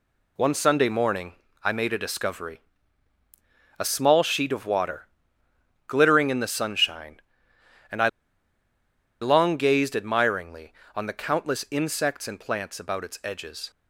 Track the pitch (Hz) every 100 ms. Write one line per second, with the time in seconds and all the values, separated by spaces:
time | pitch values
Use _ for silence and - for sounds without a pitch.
0 | _ _ _ - 135 147 151 147 123 110
1 | 117 98 87 - _ _ 101 110 113 110
2 | 98 - 98 90 82 80 _ _ _ _
3 | _ _ _ _ _ _ _ _ - -
4 | 135 156 160 - 139 127 98 98 90 -
5 | - _ _ _ _ _ _ _ - 131
6 | 156 151 143 127 113 - 110 101 - 82
7 | 78 76 _ _ _ _ _ _ _ 107
8 | 113 _ _ _ _ _ _ _ _ _
9 | _ _ 120 151 170 156 139 139 139 113
10 | 104 113 120 98 85 82 80 _ - 104
11 | 104 - - 156 151 131 - 143 156 -
12 | 147 - - 101 - 107 95 - 95 95
13 | 90 - 101 98 80 80 - _